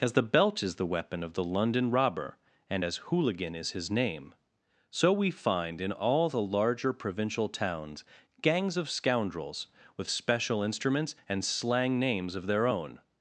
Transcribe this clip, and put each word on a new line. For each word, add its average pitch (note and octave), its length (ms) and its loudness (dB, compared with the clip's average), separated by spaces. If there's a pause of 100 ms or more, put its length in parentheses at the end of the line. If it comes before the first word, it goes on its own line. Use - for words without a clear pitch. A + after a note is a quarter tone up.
As B2 120 0
the B2+ 100 6
belt F3+ 400 4
is F#2 140 -2
the F#2+ 80 0
weapon E2+ 380 -2
of E2 100 -8
the F#2+ 100 -2
London A2+ 480 2
robber, A2+ 460 0 (300)
and F#2+ 160 -2
as F2 180 -2 (100)
Hooligan F2+ 480 0
is D#2+ 160 -8
his F2 180 -6
name, G2 420 -2 (580)
so F3+ 220 4
we G3+ 200 2
find E2+ 480 0
in F#2+ 100 0
all C#3 380 2
the C3 120 0
larger A2 520 2
provincial G#2+ 560 -2
towns D#2 560 -4 (360)
gangs F3 360 2
of E3 120 -4
scoundrels E2+ 760 -2 (300)
with F#2+ 120 -6
special A2+ 540 0
instruments C3+ 540 -2 (120)
and G2 160 -2
slang B2 540 0
names F#2+ 380 0
of F2+ 100 -6
their G#2+ 220 2
own. E2+ 340 -2 (200)